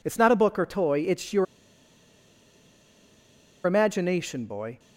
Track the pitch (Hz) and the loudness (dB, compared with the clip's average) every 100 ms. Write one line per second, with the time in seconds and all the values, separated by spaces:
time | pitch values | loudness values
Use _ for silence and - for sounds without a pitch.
0 | 156 - 226 226 214 208 170 202 165 143 | -8 2 4 6 2 2 -4 0 0 0
1 | 175 175 - 202 185 _ _ _ _ _ | 0 -2 -2 -2 -2 _ _ _ _ _
2 | _ _ _ _ _ _ _ _ _ _ | _ _ _ _ _ _ _ _ _ _
3 | _ _ _ _ _ _ 180 196 214 196 | _ _ _ _ _ _ 0 2 2 0
4 | 175 180 - 139 110 101 110 131 _ | -2 -2 -4 -10 -10 -10 -10 -12 _